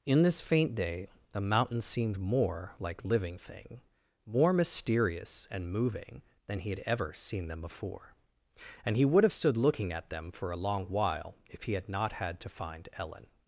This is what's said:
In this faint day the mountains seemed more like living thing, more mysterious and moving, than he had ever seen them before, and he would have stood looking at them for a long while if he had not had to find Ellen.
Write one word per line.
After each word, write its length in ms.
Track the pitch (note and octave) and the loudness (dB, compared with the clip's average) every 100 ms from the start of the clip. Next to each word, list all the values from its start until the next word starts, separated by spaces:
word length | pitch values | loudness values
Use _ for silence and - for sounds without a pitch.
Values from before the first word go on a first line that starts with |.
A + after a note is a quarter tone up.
In 180 | - C#3 | 4 6
this 180 | F3 E3+ | 6 4
faint 320 | - D#3+ D#3+ | 4 2 4
day 340 | A2 E2+ F2 G2+ - _ | 0 -2 -4 -8 -16 _
the 100 | G2+ | -4
mountains 440 | G2 G#2+ B2 A#2 | 2 2 2 0
seemed 320 | - - A2+ G2 | 0 2 0 0
more 560 | F#2 C3 G2 E2+ F2+ - | 0 2 2 0 -8 -6
like 260 | F2 E2+ | -6 -4
living 320 | F#2+ A2+ F2 F2+ | 0 0 0 -6
thing, 440 | - G2+ - B2 _ _ _ _ | -14 -16 -14 -18 _ _ _ _
more 260 | - A#2 E3 | -4 4 4
mysterious 960 | F3+ E3 - - A2+ G#2 E2+ - - - | 6 4 2 2 2 2 0 -4 -6 -4
and 200 | F#2+ F2+ | -6 -2
moving, 500 | G2+ B2 F#2+ - - _ _ - | 0 0 -2 -10 -16 _ _ -8
than 120 | G2+ | -6
he 100 | G2 | -4
had 120 | F#2+ | -4
ever 280 | - A#2 E2 | -2 0 0
seen 340 | - - G#2 E2 | 0 0 0 -4
them 140 | E2 | -6
before, 520 | E2 - G2 - - _ _ _ _ - - - | -8 -6 -8 -8 -14 _ _ _ _ -20 -20 -8
and 120 | A#2+ A2+ | -2 2
he 80 | |
would 180 | C#3 F3 | 6 6
have 100 | G#3+ | 6
stood 260 | - D#3 A2+ | 4 2 4
looking 360 | C3+ - F#2+ | 2 2 -4
at 160 | E2 - | -6 -8
them 220 | E2 E2 | -8 -8
for 200 | - F2+ | -8 -6
a 60 | F2 | -4
long 280 | G2 G2+ F#2 | -2 -2 -2
while 480 | G2 G2+ D#2 - - _ | 0 0 0 -8 -16 _
if 140 | - | -10
he 100 | - | -4
had 160 | G2 F#2+ | -4 -4
not 240 | G2 G#2+ | -4 -4
had 260 | - F2+ F2 | -4 -6 -6
to 80 | - | -12
find 400 | - E2 E2 E2 - | -10 -10 -10 -14 -10
Ellen. 300 | E2 F2 - _ | -10 -10 -20 _